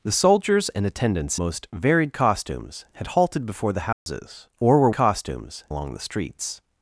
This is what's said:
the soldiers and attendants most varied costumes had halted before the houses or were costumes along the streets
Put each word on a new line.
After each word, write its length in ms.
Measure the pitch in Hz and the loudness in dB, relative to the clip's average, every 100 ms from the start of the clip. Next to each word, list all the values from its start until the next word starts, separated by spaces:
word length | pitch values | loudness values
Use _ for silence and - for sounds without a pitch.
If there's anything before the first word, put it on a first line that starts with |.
the 80 | 107 | -2
soldiers 580 | - 185 202 - 101 - | 2 6 4 4 0 0
and 140 | 104 | -2
attendants 560 | 101 - 117 90 73 - | -4 0 0 0 -2 -2
most 280 | 85 - - | -2 -4 -10
varied 400 | 87 131 165 151 | -2 2 2 0
costumes 720 | - 123 101 - 64 53 - - | 0 0 0 -4 -10 -10 -18 -20
had 200 | - - | -12 -2
halted 320 | - 180 156 113 | 0 2 0 -6
before 260 | 98 107 | -4 -2
the 140 | 98 - | -2 -4
houses 640 | 104 - 62 - - - _ | -8 -8 -12 -12 -20 -20 _
or 220 | 120 147 | 4 6
were 100 | 131 | 4
costumes 720 | 110 117 98 - 64 53 - _ | 4 2 2 -6 -8 -10 -16 _
along 260 | 73 71 | -6 -6
the 60 | 60 | -8
streets 600 | - 107 78 - - - _ _ | -8 -6 -6 -8 -12 -12 _ _